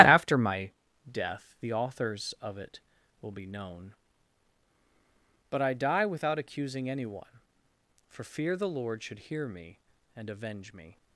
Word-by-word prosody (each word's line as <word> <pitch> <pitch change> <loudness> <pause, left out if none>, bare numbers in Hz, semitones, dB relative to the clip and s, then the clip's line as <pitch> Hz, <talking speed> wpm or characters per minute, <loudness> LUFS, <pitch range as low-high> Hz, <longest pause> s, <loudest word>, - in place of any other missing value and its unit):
After 165 -4 +11
my, 95 -6 +2 0.4
death, - - -3 0.2
the 115 -1 -3
authors 110 -3 -1
of 105 -2 -7
it 100 - -12 0.4
will 105 - -9
be 100 -1 -11
known. 95 -1 -11 1.6
But 140 - +1
I 135 -1 +4
die 145 +11 +4
without 155 -4 0
accusing 135 -2 -4
anyone, 125 -7 -6 0.7
for - - -11
fear 165 +4 -1
the 200 +1 0
Lord 115 -8 -4
should 105 - -9
hear 150 +6 -5
me 90 -3 -13 0.4
and 110 -1 -10
avenge 105 -1 -8
me." 85 -4 -19
115 Hz, 140 wpm, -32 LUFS, 100-140 Hz, 1.6 s, After